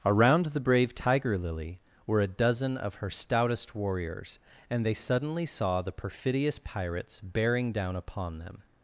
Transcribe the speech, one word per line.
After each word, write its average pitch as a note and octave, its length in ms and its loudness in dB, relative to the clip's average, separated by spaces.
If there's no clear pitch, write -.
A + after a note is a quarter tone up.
Around B2 440 6
the D3 120 -4
brave B2+ 360 4
Tiger B2+ 420 2
Lily E2 420 -6
were G#2+ 140 4
a G2 60 2
dozen A#2+ 500 2
of G2+ 180 -4
her G2 140 -6
stoutest A#2+ 640 -2
warriors, F#2+ 640 -4
and A#2+ 160 0
they A2 80 2
suddenly D3+ 520 -2
saw F#2 360 0
the F#2 100 -6
perfidious C3+ 680 -2
pirates F2+ 640 -6
bearing A2+ 520 0
down F#2 240 -2
upon F2 400 -6
them. F2+ 260 -14